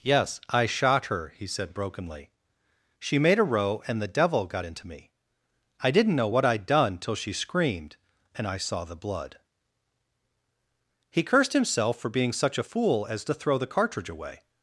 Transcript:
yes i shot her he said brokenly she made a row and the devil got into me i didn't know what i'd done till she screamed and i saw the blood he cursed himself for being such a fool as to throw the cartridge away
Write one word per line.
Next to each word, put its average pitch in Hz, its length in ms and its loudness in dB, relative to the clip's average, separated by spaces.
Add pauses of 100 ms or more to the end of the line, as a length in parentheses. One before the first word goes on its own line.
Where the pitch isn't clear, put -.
yes 131 460 2
i 120 160 4
shot 131 420 2
her 85 260 -4
he - 120 -12
said 92 300 -8
brokenly 90 560 -8 (680)
she - 200 0
made 165 180 6
a 226 60 4
row 107 440 0
and 113 140 -2
the 104 60 -4
devil 139 400 2
got 90 180 -6
into 85 240 -12
me 82 240 -16 (680)
i 131 100 2
didn't 208 240 4
know 117 140 2
what 120 180 2
i'd 113 220 2
done 123 320 2
till 107 180 -4
she - 160 -8
screamed 98 640 -4 (380)
and 110 120 -6
i 95 120 -4
saw 90 260 -6
the 85 120 -10
blood 85 420 -8 (1700)
he 165 140 0
cursed 262 300 4
himself 120 440 2
for 120 120 -4
being 123 240 0
such - 240 0
a 127 60 -2
fool 147 440 0
as 110 200 -6
to - 100 -2
throw 135 240 0
the 127 80 -4
cartridge 202 420 -2
away 78 340 -12 (200)